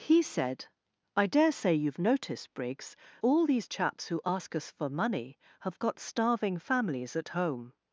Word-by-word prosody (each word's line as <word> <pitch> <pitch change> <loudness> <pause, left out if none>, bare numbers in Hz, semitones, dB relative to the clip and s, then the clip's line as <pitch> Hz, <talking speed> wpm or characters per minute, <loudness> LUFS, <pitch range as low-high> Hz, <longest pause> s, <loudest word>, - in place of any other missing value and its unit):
He 330 +2 +7
said: 130 - -3 0.5
"I 200 0 +5
dare 310 +7 +6
say 185 - +2
you've 150 -1 -1
noticed, 245 +10 0
Briggs, 130 +1 -7 0.3
all 300 +8 +5
these 250 -7 +1
chaps 185 - -2
who 165 -2 -2
ask 180 -1 -2
us 160 -2 -5
for 145 - -4
money 145 - -2 0.2
have 190 -2 -6
got 230 -1 -2
starving 225 -5 0
families 165 - -1
at 165 -1 -3
home. 145 -9 -2
180 Hz, 165 wpm, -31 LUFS, 150-235 Hz, 0.5 s, He